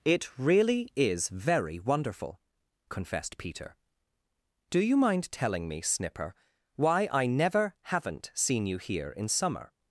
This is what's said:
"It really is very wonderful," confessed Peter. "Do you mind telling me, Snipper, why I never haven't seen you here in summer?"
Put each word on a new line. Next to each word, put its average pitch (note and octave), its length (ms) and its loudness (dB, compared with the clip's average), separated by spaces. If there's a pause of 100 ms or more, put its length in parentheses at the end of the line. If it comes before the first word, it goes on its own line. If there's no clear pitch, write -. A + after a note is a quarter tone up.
"It E3 340 2
really A3 580 2
is F#2 340 2
very F#2+ 500 -2
wonderful," C3 600 -2 (500)
confessed - 480 -6
Peter. - 380 -12 (960)
"Do F3 100 4
you A#3 180 4
mind G#3 340 2
telling F#2 360 -2
me, D#2 140 -6
Snipper, - 520 -4 (420)
why E3+ 360 2
I C3 160 2
never F3 560 2
haven't - 500 -6
seen A2+ 320 0
you F#2+ 120 0
here D#2 340 -4
in G#2+ 160 -6
summer?" A#2+ 440 -2 (180)